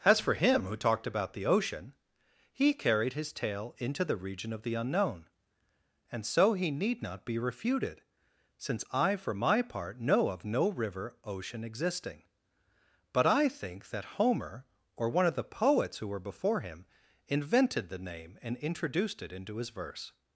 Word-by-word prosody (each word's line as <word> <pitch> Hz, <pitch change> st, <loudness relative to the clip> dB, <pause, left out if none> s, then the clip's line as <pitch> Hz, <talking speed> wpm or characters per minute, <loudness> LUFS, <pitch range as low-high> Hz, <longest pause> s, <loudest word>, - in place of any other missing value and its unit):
As 215 Hz, +3 st, +9 dB
for -, -, +2 dB
him 265 Hz, +2 st, +4 dB
who -, -, -4 dB
talked -, -, +2 dB
about -, -, -2 dB
the -, -, -6 dB
Ocean, -, -, +1 dB, 0.6 s
he 290 Hz, +2 st, +4 dB
carried 115 Hz, -, +2 dB
his 150 Hz, 0 st, -4 dB
tale 105 Hz, 0 st, -4 dB
into 135 Hz, +8 st, -1 dB
the 175 Hz, -, 0 dB
region 95 Hz, +2 st, -7 dB
of 110 Hz, -1 st, -7 dB
the 115 Hz, -, -2 dB
unknown, 115 Hz, -, -1 dB, 0.8 s
and 115 Hz, -4 st, -6 dB
so 205 Hz, -, +6 dB
he 180 Hz, -5 st, 0 dB
need 210 Hz, +12 st, -1 dB
not -, -, -7 dB
be 115 Hz, -1 st, -2 dB
refuted; 200 Hz, -, -1 dB, 0.6 s
since -, -, -3 dB
I 200 Hz, +1 st, +3 dB
for 190 Hz, -, -4 dB
my 210 Hz, -, +4 dB
part 245 Hz, -, -7 dB
know 120 Hz, -, +4 dB
of 90 Hz, -3 st, -7 dB
no 115 Hz, -, +2 dB
river 110 Hz, -, -5 dB
Ocean 105 Hz, +3 st, -7 dB
existing, 170 Hz, +11 st, -4 dB, 0.9 s
but -, -, +5 dB
I 295 Hz, 0 st, +6 dB
think 95 Hz, -, -9 dB
that 105 Hz, -1 st, -7 dB
Homer 200 Hz, -, +1 dB, 0.3 s
or 115 Hz, -, -1 dB
one 180 Hz, +9 st, +4 dB
of 170 Hz, -, +1 dB
the -, -, -5 dB
poets 275 Hz, +6 st, +3 dB
who 110 Hz, -, -6 dB
were 100 Hz, 0 st, -5 dB
before 185 Hz, -, -1 dB
him 90 Hz, +1 st, -12 dB, 0.4 s
invented 145 Hz, -, +3 dB
the 95 Hz, -, -8 dB
name 85 Hz, -1 st, -11 dB
and 120 Hz, +1 st, -5 dB
introduced 165 Hz, -, -2 dB
it -, -, -9 dB
into 95 Hz, +4 st, -9 dB
his 120 Hz, 0 st, -4 dB
verse. 95 Hz, -7 st, -9 dB
120 Hz, 175 wpm, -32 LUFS, -, 0.9 s, As